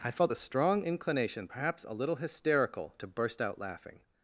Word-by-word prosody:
I 120 - 0
felt 170 +7 +3
a - - +1
strong 185 +10 +3
inclination 145 - -1
perhaps 155 - -3
a 110 - -10
little 135 +9 -1
hysterical 155 -3 +1
to 105 - -9
burst 115 +4 -2
out - - -1
laughing. - - -10
145 Hz, 185 wpm, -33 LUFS, 120-170 Hz, -, felt